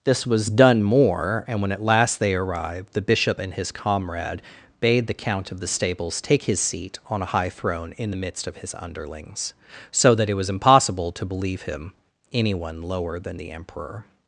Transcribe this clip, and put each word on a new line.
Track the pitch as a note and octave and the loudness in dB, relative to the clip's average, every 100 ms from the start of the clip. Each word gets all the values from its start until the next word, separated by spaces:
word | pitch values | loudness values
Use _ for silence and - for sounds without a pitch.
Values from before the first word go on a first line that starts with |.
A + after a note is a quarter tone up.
This | - B2+ | 2 0
was | B2+ A2 G#2 | 2 0 2
done; | G#2+ C3 A#2 | 8 8 8
more | G2+ B2+ A#2+ E2+ D2+ A2 - | 6 6 4 2 -2 -2 -2
and, | G#2+ | -2
when | G2 | -2
at | G2 | 0
last | G#2+ A2+ A#2 - | 4 4 4 2
they | G#2 | 0
arrived, | F#2 F#2 E2+ E2 F2 G2 | 0 -2 -4 -6 -8 -6
the | G#2+ | -6
bishop | G2+ A2+ - F#2+ | 0 2 2 -2
and | F#2+ | -6
his | - F2+ | -6 -8
comrade | - G#2+ G2+ F2+ E2+ E2 E2+ - - - _ | -4 0 0 -2 -6 -6 -8 -12 -20 -20 _
bade | A#2 A#2+ A2+ | 2 2 0
the | |
count | G#2 - G2 F#2 | -4 -2 -4 -4
of | F#2 | -8
the | - | -6
stables | - F#2+ F2+ E2+ - | -2 -2 -2 -4 -6
take | - C3 | 0 0
his | - G2 | 2 -2
seat | - F2+ F2+ - - | -2 -4 -10 -14 -6
on | G#2 | -6
a | F2+ | -2
high | G#2 F2+ | -2 -2
throne | - G2+ E2+ E2 - | -4 -4 -4 -8 -8
in | A2 | -6
the | F#2+ | -4
midst | F#2 - - | -6 -8 -10
of | - | -10
his | - - | -12 -12
underlings, | E2+ E2 D2 D#2 D#2+ - - _ _ - - | -12 -10 -10 -10 -12 -10 -10 _ _ -20 -6
so | - - | 4 6
that | A2+ G#2 | 6 2
it | |
was | G2 F#2 | 0 -2
impossible | F#2+ C3 C3+ - F#2 E2+ | 2 8 8 6 -4 -6
to | - | -6
believe | F#2+ F#2+ G2 F#2 | -6 -4 -4 -4
him | - D2+ E2 _ _ _ _ | -8 -8 -10 _ _ _ _
anyone | B2 A2 F#2 E2 E2 | 0 0 0 -6 -8
lower | E2+ F#2 E2+ E2+ | -6 -4 -4 -6
than | F#2+ E2+ | -8 -10
the | E2+ | -10
emperor. | D#2+ E2 - D2 G#2+ - _ | -12 -14 -12 -10 -12 -14 _